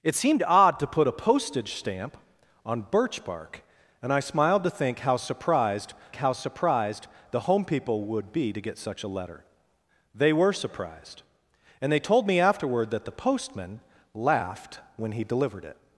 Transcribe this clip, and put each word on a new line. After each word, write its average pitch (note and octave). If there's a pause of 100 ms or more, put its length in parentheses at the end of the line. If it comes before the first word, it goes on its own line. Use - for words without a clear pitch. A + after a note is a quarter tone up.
It D#3
seemed C#4+
odd F3+
to C#3+
put D#3
a A#2+
postage -
stamp G2 (480)
on A2
birch A#3+
bark, E2 (380)
and B2
I C#3
smiled E3+
to F3
think B2+
how B2+
surprised A#2 (220)
how C3+
surprised A#2+ (240)
the A#2+
home F#3+
people A#2
would G#2
be C3+
to G2
get G#2+
such -
a G#2+
letter. F2+ (680)
They D3+
were F#3
surprised, E2+ (580)
and C#3
they D3+
told G#3+
me F#3
afterward C3
that A2
the -
postman A2 (320)
laughed A2+ (160)
when A2
he A2+
delivered G#2+
it." D2+ (200)